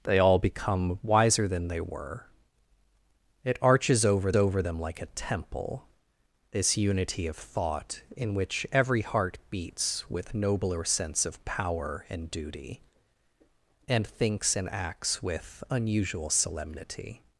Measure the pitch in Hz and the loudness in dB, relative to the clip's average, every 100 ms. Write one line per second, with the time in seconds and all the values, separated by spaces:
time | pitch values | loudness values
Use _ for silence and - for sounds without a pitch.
0 | - 95 95 92 95 - - 95 90 90 | 4 6 8 6 4 0 0 0 0 -2
1 | 107 107 113 113 101 90 87 85 87 - | 4 6 6 4 2 -2 -2 -4 -6 -8
2 | - - - _ _ _ _ _ _ _ | -10 -12 -16 _ _ _ _ _ _ _
3 | _ _ _ _ 127 123 127 127 - 120 | _ _ _ _ -4 2 4 4 4 4
4 | 107 98 95 101 101 95 87 82 82 - | 6 4 4 4 4 2 -2 -4 -6 -6
5 | - - - 107 - - - 127 - _ | -10 -8 -4 -4 -4 -8 -6 -8 -12 _
6 | _ _ _ _ _ 104 - - 101 95 | _ _ _ _ _ -2 0 2 2 2
7 | 92 - 82 78 - - 82 76 - - | 0 -2 -6 -6 -8 -4 -2 -4 -6 -14
8 | - - 113 98 95 - - 135 127 120 | -14 -6 -4 -2 -2 -4 2 2 4 2
9 | 101 110 92 - _ 98 87 - - - | 2 0 0 -4 _ -8 -8 -4 -4 -4
10 | - 87 - 107 101 101 98 85 82 - | -6 -6 -4 -2 0 2 0 -2 -2 -2
11 | 82 - 87 - - - 92 82 76 73 | -2 -2 -4 -4 -6 -4 -2 -2 -4 -8
12 | - 90 78 82 76 76 67 - - _ | -8 -8 -6 -8 -8 -10 -12 -16 -18 _
13 | _ _ _ _ _ _ _ _ - 117 | _ _ _ _ _ _ _ _ 0 0
14 | 107 - 113 104 - - 92 101 87 - | 0 0 0 2 0 -2 -2 -4 -6 -6
15 | - - 95 82 - - - 131 113 107 | -4 -4 -4 -4 -8 -16 -4 -2 2 0
16 | 95 90 76 - - 80 76 76 - - | 0 -4 -2 0 0 -4 -8 -10 -12 -12
17 | - 120 _ | -12 -16 _